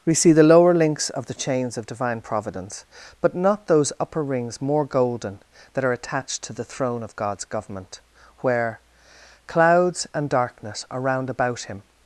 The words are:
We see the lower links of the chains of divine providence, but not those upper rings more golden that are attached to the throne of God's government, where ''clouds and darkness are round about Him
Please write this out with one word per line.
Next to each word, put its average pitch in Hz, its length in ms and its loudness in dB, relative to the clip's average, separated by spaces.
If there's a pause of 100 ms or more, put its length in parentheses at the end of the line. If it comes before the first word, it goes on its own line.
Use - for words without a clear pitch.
We 165 120 2
see 170 160 6
the 156 120 8
lower 170 300 8
links 156 380 2
of 131 160 -8
the 143 60 -12
chains 127 440 -4
of 113 80 -10
divine 117 360 -6
providence, 101 640 -8 (360)
but 170 140 0
not 196 320 0
those 151 320 2
upper 151 240 -4
rings 123 360 -6
more 143 260 0
golden 120 580 -2 (300)
that 131 120 -2
are 127 60 2
attached - 520 -6
to - 100 -14
the 117 120 -10
throne 120 380 -6
of 107 120 -16
God's 101 300 -6
government, 101 560 -10 (380)
where 117 420 -2 (680)
''clouds 170 680 2
and 147 160 -4
darkness 123 600 -4
are 127 120 -8
round 131 280 -2
about 123 320 -4
Him 101 220 -14 (220)